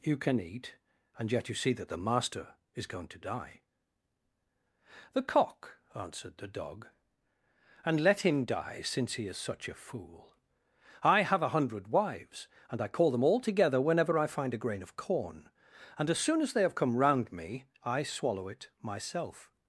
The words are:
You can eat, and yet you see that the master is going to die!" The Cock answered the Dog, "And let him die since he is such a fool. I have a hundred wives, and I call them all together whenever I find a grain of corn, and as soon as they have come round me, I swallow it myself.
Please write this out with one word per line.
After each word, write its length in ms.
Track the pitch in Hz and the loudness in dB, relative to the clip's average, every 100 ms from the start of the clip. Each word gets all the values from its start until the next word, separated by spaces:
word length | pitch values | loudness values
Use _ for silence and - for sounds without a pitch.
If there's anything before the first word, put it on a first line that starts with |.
You 140 | 156 139 | 0 0
can 220 | - 123 | 2 2
eat, 380 | 85 113 - - _ _ _ - | 0 -10 -12 -18 _ _ _ -6
and 120 | 113 | 0
yet 160 | 117 - | 0 -2
you 60 | |
see 200 | 110 131 | -2 0
that 160 | 113 87 | -2 -4
the 80 | 85 | -4
master 580 | 101 123 - - - - _ | 0 0 0 -8 -12 -20 _
is 140 | - - | -12 -8
going 200 | 92 85 | -8 -10
to 100 | 90 | -12
die!" 420 | 90 117 71 - _ _ _ _ _ _ _ _ _ _ _ _ _ - - | -8 -8 -10 -18 _ _ _ _ _ _ _ _ _ _ _ _ _ -20 -4
The 100 | 262 | -4
Cock 560 | 262 311 - - - - _ | 2 4 2 -2 -20 -20 _
answered 440 | - 90 - 98 85 | -10 -10 -10 -14 -14
the 100 | 98 | -12
Dog, 400 | 98 78 98 - _ _ _ _ _ _ _ _ - | -8 -8 -10 -18 _ _ _ _ _ _ _ _ -6
"And 160 | - 160 | 0 4
let 220 | 165 202 | 4 6
him 240 | 185 143 123 | 4 2 0
die 340 | 98 76 - | -2 -4 -8
since 360 | - - 120 - | -6 -4 -2 -4
he 120 | 101 | -6
is 80 | - | -6
such 320 | - - - | -8 -8 -10
a 60 | |
fool. 640 | - - 120 80 85 - _ _ _ _ _ - - | -12 -14 -14 -14 -20 -20 _ _ _ _ _ -20 2
I 200 | 151 196 | 6 6
have 180 | 175 190 | 4 2
a 100 | 143 | 2
hundred 360 | 156 135 107 98 | 2 0 -2 0
wives, 600 | 156 202 98 - - - - - | 2 2 -6 -12 -18 -18 -20 -10
and 100 | 110 | -6
I 80 | 107 | -4
call 240 | - 165 | 2 4
them 120 | 120 | 6
all 180 | 139 240 | 4 4
together 400 | 240 196 170 131 | 2 4 4 4
whenever 360 | 147 165 165 160 | 4 4 4 2
I 80 | 151 | 0
find 280 | - 131 | -2 -4
a 100 | 117 | -2
grain 180 | 120 98 | -4 -4
of 140 | 87 - | -8 -12
corn, 540 | - 175 87 80 - _ _ - - - | -2 -2 -2 -12 -20 _ _ -20 -18 -4
and 120 | 151 | 0
as 80 | 165 | 2
soon 220 | - 320 | 2 2
as 140 | 294 | 2
they 80 | 226 | 2
have 140 | 185 - | 2 2
come 200 | 139 117 | 2 6
round 340 | 139 135 107 | 6 4 0
me, 360 | 90 82 127 - _ | -8 -10 -10 -14 _
I 180 | 123 127 | -4 -4
swallow 440 | 143 - 135 95 95 | -4 -2 -2 -2 -6
it 220 | 101 - _ | -12 -18 _
myself. 720 | 110 101 - 175 123 - - _ | -8 -8 -6 -6 -8 -12 -20 _